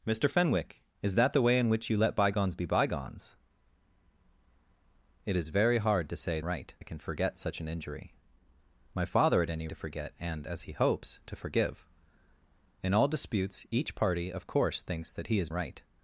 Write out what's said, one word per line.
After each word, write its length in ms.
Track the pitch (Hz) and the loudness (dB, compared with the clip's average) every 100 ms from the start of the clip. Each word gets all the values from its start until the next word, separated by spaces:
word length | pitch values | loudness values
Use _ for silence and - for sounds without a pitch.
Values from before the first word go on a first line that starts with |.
"Mister 220 | - 110 143 | 0 0 2
Fenwick, 540 | 180 180 92 - - _ _ | 2 4 2 0 -14 _ _
is 100 | 101 | 0
that 180 | 95 127 | 2 4
the 100 | 139 | 4
way 160 | 120 127 | 4 4
in 100 | 120 | 4
which 180 | 113 - | 2 2
you 100 | 107 | 2
let 180 | 107 | 2
bygones 400 | - 101 101 95 | 4 2 2 0
be 100 | 87 | 0
bygones?" 720 | 85 92 139 78 64 - - - _ _ _ _ _ _ _ _ _ _ _ _ _ _ _ _ _ _ - | 0 2 2 -2 -6 -10 -12 -14 _ _ _ _ _ _ _ _ _ _ _ _ _ _ _ _ _ _ -2
"It 80 | |
is 140 | 90 78 | 0 0
very 280 | 95 113 120 | 2 2 2
hard 320 | 107 98 80 | 2 0 0
to 60 | |
say 260 | 87 - 80 | -2 -2 -2
right 320 | 80 85 - - | -2 -4 -8 -18
I 60 | |
can 140 | - 80 | -12 -10
forget 400 | - 80 - - | -6 -2 -2 -2
such 220 | 90 - | -6 -6
an 80 | 78 | -6
injury." 460 | 82 - 71 - - _ _ _ _ _ _ _ | -6 -6 -10 -12 -20 _ _ _ _ _ _ _
"My 100 | 95 | -4
father, 380 | 87 107 151 107 | 0 2 4 4
at 80 | 82 | 2
any 180 | 80 80 | -2 -6
to 80 | - | -6
forget, 400 | 80 76 76 - | -8 -6 -8 -6
and, 300 | 87 78 71 | -6 -4 -6
as 140 | 82 | -8
he 100 | - | -8
hopes, 480 | 76 135 90 - - - | 0 0 0 -4 -12 -12
to 80 | - | -10
forgive. 520 | 80 113 76 69 - _ _ _ _ _ _ _ _ _ | -2 0 0 -4 -20 _ _ _ _ _ _ _ _ _
In 140 | 92 101 | 2 4
all 120 | 143 | 4
disputes 600 | 151 - 104 98 - - | 2 0 0 -2 -6 -2
each 240 | 117 - | -2 -2
party 380 | - 101 87 87 | 0 0 0 -2
of 160 | 95 - | -6 -2
course 340 | 147 95 - | 0 2 0
thinks 300 | - 82 82 | -4 -6 -4
that 160 | - 85 | -8 0
he 100 | 107 | 0
has 120 | 80 | 0
right. 320 | 85 76 - _ _ | -2 -4 -10 _ _